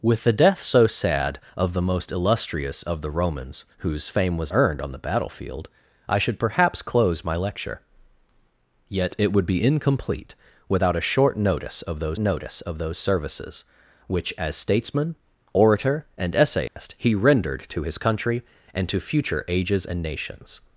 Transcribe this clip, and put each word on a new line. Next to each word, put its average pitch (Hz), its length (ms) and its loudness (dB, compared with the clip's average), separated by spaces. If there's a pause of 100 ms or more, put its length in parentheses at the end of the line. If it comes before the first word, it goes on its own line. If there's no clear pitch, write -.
With 113 200 2
the 117 100 4
death 165 300 4
so 120 240 6
sad 71 500 0 (180)
of 90 180 0
the 90 80 0
most 90 300 -2
illustrious 87 720 -2
of 80 200 -4
the 76 80 -6
Romans 73 540 -4 (140)
whose 78 300 -4
fame 92 260 0
was 80 160 -4
earned 92 320 0
on 71 100 -6
the 64 60 -10
battlefield, 71 720 -6 (360)
I 101 120 0
should 104 200 -2
perhaps 170 440 2
close 98 420 2
my 82 120 -2
lecture. 92 440 -6 (1080)
Yet 92 260 -2
it 104 160 2
would 98 140 4
be 90 180 2
incomplete 139 720 0 (340)
without 90 280 4
a 82 100 0
short - 320 2
notice 95 440 0
of 78 180 -6
those 80 200 -2
notice 98 420 -2
of 82 180 -8
those 80 200 -2
services - 680 -2 (420)
which 90 300 -2
as 80 180 -4
statesman, 143 600 -2 (360)
orator, 110 540 4 (100)
and 90 180 -2
essayist - 640 0
he 117 160 2
rendered 98 540 2
to 80 160 -4
his 76 140 -4
country 117 440 0 (320)
and 92 140 0
to 98 140 0
future - 480 -2
ages 92 360 0
and 85 160 -4
nations. - 600 -8 (140)